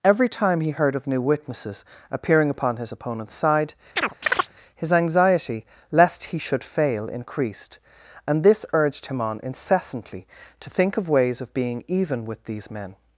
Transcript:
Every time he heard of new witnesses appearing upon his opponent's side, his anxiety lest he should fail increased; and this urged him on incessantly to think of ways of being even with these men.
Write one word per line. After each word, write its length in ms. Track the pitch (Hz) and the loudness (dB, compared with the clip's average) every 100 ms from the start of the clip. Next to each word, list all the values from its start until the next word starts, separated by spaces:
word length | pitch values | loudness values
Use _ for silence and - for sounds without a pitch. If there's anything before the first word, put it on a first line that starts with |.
Every 240 | 196 208 247 | 4 4 2
time 340 | - 202 170 | 2 0 2
he 100 | 156 | 0
heard 240 | 147 143 | 2 0
of 100 | 135 | 0
new 160 | 139 131 | -2 0
witnesses 640 | 127 147 - 123 107 104 - - _ | 2 0 -2 -10 -8 -10 -16 -20 _
appearing 400 | 127 - 160 147 | -6 2 4 4
upon 280 | 139 127 117 | 0 -2 -2
his 140 | 117 | -8
opponent's 440 | 117 123 113 107 | -8 -8 -8 -8
side, 400 | - 160 151 151 - - - 240 - - - - - - | -2 2 2 0 -8 -10 -6 -6 -4 -2 -2 -4 -10 -20
his 180 | _ 160 | _ 2
anxiety 720 | 170 170 170 190 175 - 113 - - _ | 2 4 4 4 4 0 -8 -10 -20 _
lest 340 | 151 175 - - | 4 4 4 -8
he 140 | 160 | -6
should 240 | - 131 | -2 -4
fail 440 | - - 147 110 107 | -2 0 0 0 -4
increased; 720 | 123 123 - 120 101 - - _ - - - - | -8 -8 -4 -4 -4 -14 -16 _ -20 -20 -12 -2
and 160 | 151 | 4
this 240 | 180 214 - | 6 4 2
urged 320 | 160 147 - - | 2 2 -2 -8
him 160 | 131 | -4
on 180 | 110 110 | -4 -6
incessantly 840 | 131 127 - 185 - 127 - 92 - - - _ | -8 -10 0 0 0 -12 -10 -16 -16 -20 -20 _
to 100 | - | -6
think 300 | - 185 214 | 0 0 0
of 140 | 175 | 2
ways 320 | 143 123 123 | 2 2 0
of 100 | 120 | -6
being 320 | 135 123 120 - | -4 -4 -4 -4
even 380 | 185 180 123 | -2 -2 -4
with 220 | 113 113 - | -6 -10 -8
these 240 | 107 - | -8 -8
men. 260 | 107 98 98 _ | -10 -12 -14 _